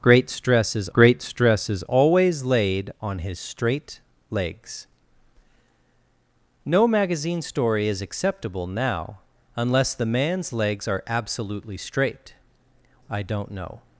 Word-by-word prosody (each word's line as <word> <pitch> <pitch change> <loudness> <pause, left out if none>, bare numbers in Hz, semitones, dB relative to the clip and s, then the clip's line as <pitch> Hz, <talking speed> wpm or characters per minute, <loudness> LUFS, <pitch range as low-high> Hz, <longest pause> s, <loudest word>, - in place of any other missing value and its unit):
Great 125 +1 +7
stress 120 -4 +2
is 100 -5 -3
great 120 +1 +7
stress 115 -5 +2
is 95 -5 -3
always 155 - +4
laid 100 -7 +1
on 100 -3 -5
his 90 0 -8
straight 130 +6 -4 0.3
legs. - - -6 1.8
No 185 +9 +5
magazine 175 -7 0
story 110 -8 0
is 100 -2 -2
acceptable 100 - -4
now 110 0 -3 0.4
unless 130 +3 +1
The 120 - -2
Man's 145 +7 -1
legs 105 -1 -2
are 95 -2 -2
absolutely 105 -3 -5
straight. - - -3 0.8
I 105 0 -4
don't 100 0 -6
know. 95 -4 -11
115 Hz, 120 wpm, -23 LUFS, 100-135 Hz, 1.8 s, Great